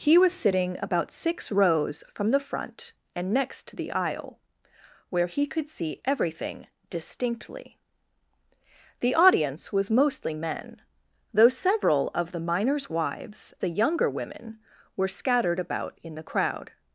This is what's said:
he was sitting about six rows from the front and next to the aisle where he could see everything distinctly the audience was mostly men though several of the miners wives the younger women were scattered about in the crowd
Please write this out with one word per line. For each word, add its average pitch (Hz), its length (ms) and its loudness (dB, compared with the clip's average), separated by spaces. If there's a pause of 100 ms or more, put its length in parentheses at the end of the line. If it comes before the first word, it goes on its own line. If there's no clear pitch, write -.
he 311 160 6
was 359 160 6
sitting 185 480 0
about 175 300 -2
six - 400 -2
rows 170 580 2
from 214 220 -2
the 277 80 2
front - 540 -6 (220)
and 180 160 -2
next - 360 -2
to - 80 -12
the 165 160 -6
aisle - 480 -4 (720)
where 175 160 2
he 285 180 0
could 294 240 -4
see 156 360 -4
everything 160 600 -2 (240)
distinctly - 880 -6 (1200)
the 247 120 2
audience 170 580 4
was 196 200 0
mostly 254 420 2
men - 480 -6 (500)
though 226 180 8
several 190 680 2
of 165 160 -2
the 170 80 -4
miners 202 500 -2
wives - 680 -4
the 180 120 -2
younger 202 380 0
women 135 500 -8 (360)
were 190 140 0
scattered 214 500 0
about 110 420 -6
in 160 140 -10
the 156 160 -12
crowd - 400 -2 (240)